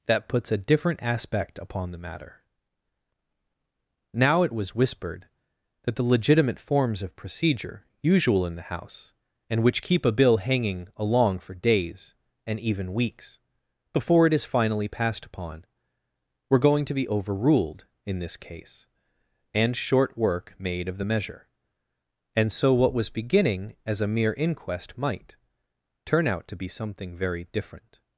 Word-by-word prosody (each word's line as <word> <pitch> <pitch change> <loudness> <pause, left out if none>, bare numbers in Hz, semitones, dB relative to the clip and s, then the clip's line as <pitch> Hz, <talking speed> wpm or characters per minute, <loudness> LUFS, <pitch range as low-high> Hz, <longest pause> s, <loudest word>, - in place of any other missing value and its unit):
That 110 -2 +2
puts 120 -3 -2
a 110 - +2
different 155 - +1
aspect 120 -1 -3
upon 90 -1 -7
the 85 - -11
matter. 85 -1 -13 1.7
Now 145 +9 +5
it 170 - 0
was 105 -4 -5
whispered 125 +2 -2 0.6
that 120 - -3
the 125 +1 0
legitimate 125 +2 +4
forms 130 -8 0
of 95 -4 -9
procedure 110 - -3 0.2
usual 155 - +4
in 85 -1 -6
the 85 - -11
House, - - -12 0.4
and 115 0 0
which 125 +1 +3
keep 180 -4 +1
a 120 - +5
bill 120 0 +6
hanging 110 -9 -1
along 105 -2 +2
for 95 - -15
days 90 -3 0 0.3
and 110 0 -3
even 100 -5 -3
weeks, 120 0 -4 0.5
before 170 -1 +5
it 160 - +4
is 155 - +2
finally 110 -4 0
passed 115 0 -3
upon, 85 -1 -12 0.8
were 135 - +6
going 145 +2 +5
to 145 - -5
be 135 -2 -1
overruled, 105 - +1 0.2
in 95 -2 -4
this 85 -2 -7
case, - - -17 0.7
and 115 +3 +2
short 130 0 +2
work 95 -4 -1
made 90 -2 -4
of 95 0 -6
the 100 - -4
measure; 110 0 -3 0.9
and 110 -2 +2
so, 135 +5 +4
what 130 0 +4
was 115 -3 -1
beginning 110 - +1
as 110 -1 -3
a 105 - +1
mere 110 +1 +1
inquest 145 - -4
might, - - -5 0.7
turn - - +2
out - - -2
to - - -11
be 95 0 -7
something 95 -3 -9
very 90 -2 -3
different. - - -9
110 Hz, 155 wpm, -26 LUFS, 95-125 Hz, 1.7 s, bill